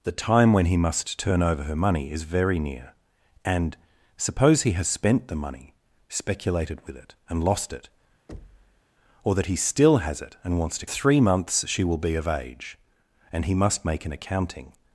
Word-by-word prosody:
The - - -3
time 115 0 +5
when 95 -4 +5
he 90 +1 +2
must 85 0 -1
turn 90 -5 +1
over 85 -4 0
her 75 +1 -6
money 80 -5 0
is 80 +1 -6
very 90 +3 0
near, 70 -5 -8 0.5
and, 85 -3 -1 0.4
suppose 145 +3 +4
he 120 - +2
has 90 -2 -2
spent 115 +5 +1
the 85 - -8
money, 70 -2 -10 0.3
speculated 85 -3 -4
with - - -13
it, - - -22 0.2
and 85 -1 -3
lost 100 +3 0
it, - - -13 1.3
or 100 - +1
that 95 - 0
he 95 - -2
still 150 - +5
has 75 -10 -5
it - - -15
and 90 -1 -2
wants 80 0 -3
to - - -11
three 140 0 +3
months 95 -5 +3
she - - -1
will 85 -3 0
be 80 +1 -2
of 80 +1 -4
age, 65 -6 -6 0.5
and 80 0 -4
he 95 - 0
must 100 0 +1
make 80 -2 -3
an - - -7
accounting. 95 -2 -6
85 Hz, 190 wpm, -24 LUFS, 80-95 Hz, 1.3 s, time